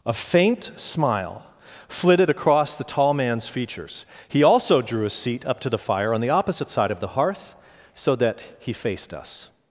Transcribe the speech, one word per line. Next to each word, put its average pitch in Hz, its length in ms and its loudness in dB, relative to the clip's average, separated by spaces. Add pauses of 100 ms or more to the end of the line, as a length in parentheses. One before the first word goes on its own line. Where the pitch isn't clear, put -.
A 117 80 -2
faint 196 640 2
smile 110 640 -2 (440)
flitted 175 420 4
across 147 460 2
the - 80 -10
tall 143 300 2
man's 120 340 -2
features. - 580 -10 (220)
He 139 140 2
also 175 400 6
drew 113 240 -2
a 104 40 0
seat 120 360 -6
up 131 140 -2
to 135 100 -4
the 113 80 0
fire 104 360 0
on 110 80 0
the 120 80 -2
opposite 180 400 -2
side 101 200 0
of 104 100 -4
the 98 100 -8
hearth 165 460 -4 (380)
so - 220 0
that 117 280 -2 (160)
he 123 140 -8
faced - 400 -8
us. - 360 -14 (200)